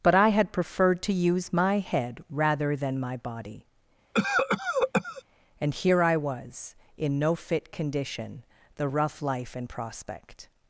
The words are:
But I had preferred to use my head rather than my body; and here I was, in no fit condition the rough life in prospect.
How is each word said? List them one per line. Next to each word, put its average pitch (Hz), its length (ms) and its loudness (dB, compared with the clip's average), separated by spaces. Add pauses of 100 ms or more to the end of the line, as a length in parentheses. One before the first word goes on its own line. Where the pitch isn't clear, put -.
But 175 120 6
I 208 140 8
had 208 220 4
preferred 185 520 2
to 208 100 0
use 175 400 2
my 190 260 2
head 123 500 -2
rather 147 460 2
than 135 240 -2
my 127 180 -4
body; 117 480 -10 (1900)
and 147 140 0
here 180 280 2
I 165 160 4
was, 127 580 -8 (220)
in 139 220 0
no 156 160 2
fit - 360 -4
condition 135 720 -6 (340)
the 147 100 -2
rough 147 360 0
life 127 340 -4
in 123 120 -6
prospect. - 800 -12 (220)